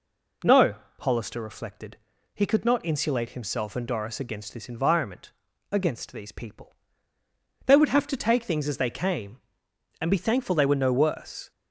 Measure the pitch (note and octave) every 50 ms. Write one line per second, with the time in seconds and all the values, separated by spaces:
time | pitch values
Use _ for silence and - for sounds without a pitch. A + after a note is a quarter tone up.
0 | _ _ _ _ _ _ _ _ - F#3 C4 C#4 G3 A2+ G2+ - - _ _ -
1 | - C#3+ B2 A#2 A2+ - - B2 A2 G#2 - - A#2 G2+ - _ - G#2 - _
2 | _ _ _ _ _ _ _ - G#3 - - G3 - A#3 B3 - - C#3 D3+ C#3+
3 | - D#3+ C3+ A#2+ A#2+ A#2 - B2 A2+ - - A#2+ G#2+ G#2+ - B2+ A#2+ A#2 B2 A2
4 | G#2+ A2 - - C3 A#2 A2+ G#2 G#2+ - - A#2 - - A#2+ A#2 C3+ D3 E3+ E3
5 | C3+ G2+ F#2 - - - _ _ _ _ _ _ _ _ - G3+ F3+ E3 A#2+ -
6 | - - - A#2 G2+ - - - B2 G#2+ - - - - _ _ _ _ _ _
7 | _ _ _ _ _ _ _ _ _ _ _ _ - - C#4 D4 D4+ G3 G#3+ C#4+
8 | - - - A3 - A3 A#3 B3 - - D#3+ D3+ C#3 D3 C3+ - C3+ A#2+ - -
9 | E3+ G3 F3 B2 G2+ G2+ A2+ - _ _ _ _ _ _ _ _ _ _ _ _
10 | D#3+ E3+ E3 F3 - A3 A#3 C4 - - F3+ D#3 C#3+ C#3 C#3+ C#3 C3+ C3 B2+ B2+
11 | D3+ D#3 - - - - - - - - _ _ _ _